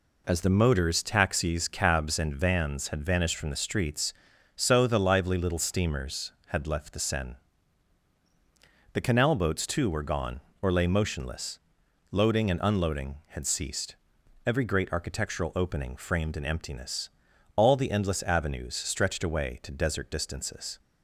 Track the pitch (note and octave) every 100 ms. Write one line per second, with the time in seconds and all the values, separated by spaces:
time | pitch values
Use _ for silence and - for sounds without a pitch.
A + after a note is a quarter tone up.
0 | _ _ - F2+ F#2 F#2+ A#2+ G2+ E2+ E2
1 | - G#2+ F#2+ - F2 E2+ - - F#2 E2
2 | D2+ - D#2 C#2 F2+ F2+ D2+ C#2 - D#2
3 | D#2 F2 E2 - D#2+ C#2 - A2 D#2 -
4 | - - _ _ _ - - B2 B2 A2+
5 | F#2+ F#2+ F2+ F#2 F2 E2+ - - F2 C#2+
6 | C2+ - - _ _ E2 C#2+ D2+ - D2
7 | - D2 B1+ C2 _ _ _ _ _ _
8 | _ _ _ _ _ _ _ _ _ G#2
9 | A2 A#2+ C#3+ C3 E2 D#2 - - A#2 D#2
10 | C#2+ D2 B1+ B1 _ _ G2 F2 F2 G2
11 | G#2+ - B1+ - - - _ _ _ _
12 | _ F#2+ A2 A2 A2 F2 G2+ G#2 E2+ C#2+
13 | C2+ C#2+ _ - D2 - C#2+ - - -
14 | _ _ _ - - A#2 A2 G2 F#2 F2
15 | - - G#2 - E2 F#2 F2+ D#2+ B1+ -
16 | - F2 D#2+ D#2 C#2+ D#2+ - C2 B1+ -
17 | - _ _ _ _ - A#2 C3+ C3 G#2
18 | G2 F#2+ - E2+ D2+ C2 B1+ - - -
19 | G2 - F2 D#2 C2+ A#1+ - C2+ F2 -
20 | - D#2 - C#2 - - - - _ _